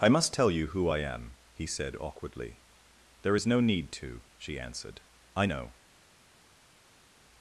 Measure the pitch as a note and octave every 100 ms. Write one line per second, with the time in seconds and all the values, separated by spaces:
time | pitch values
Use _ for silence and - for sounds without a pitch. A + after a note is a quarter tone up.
0 | G#2+ D3+ D#3 - A#2+ E2 D2+ F#2 F2 D#2
1 | C#2+ A#1+ A1+ - - - D#2+ - C#2 -
2 | D2+ - D2 - A#1+ A1 - - - -
3 | - - F#2+ G2+ G#2+ B2 A#2 F#2+ C#2+ -
4 | C2+ A#1 - - - C#2 B1 - - -
5 | - - - - G2 C#2+ A#1 - _ -
6 | - - - - - - - - - -
7 | - _ - -